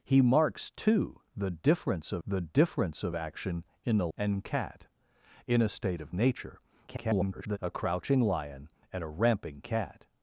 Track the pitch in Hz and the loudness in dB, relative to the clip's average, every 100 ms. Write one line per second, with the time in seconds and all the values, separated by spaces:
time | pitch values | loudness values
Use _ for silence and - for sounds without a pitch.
0 | - 135 123 135 151 - - - - 220 | 6 6 6 6 2 -2 -14 -2 2 2
1 | 87 - _ - 98 85 139 170 - 90 | 0 -6 _ -4 -4 0 2 2 0 -4
2 | - 107 - 98 82 139 170 - 92 - | -4 -6 -2 -2 0 2 2 2 -2 -2
3 | 95 82 80 - 101 87 - _ - 107 | -4 -4 -6 -6 -4 -4 -6 _ 0 2
4 | 87 - 104 98 - 139 92 - - _ | 0 -2 -2 -2 -4 -6 -6 -12 -20 _
5 | _ _ _ - - 120 110 - 98 85 | _ _ _ -18 0 2 2 0 -4 -4
6 | 76 87 127 - - - _ _ - - | -4 0 0 0 -10 -14 _ _ -12 -6
7 | 113 101 98 - - 104 90 - 92 90 | 0 2 0 -2 -6 -4 -4 -2 -2 -2
8 | - 135 113 82 73 69 71 _ _ 92 | 2 2 2 0 -4 -10 -16 _ _ -8
9 | 80 80 117 107 80 71 - 113 90 - | -8 0 2 2 -4 -12 -4 -4 -4 -12
10 | _ _ | _ _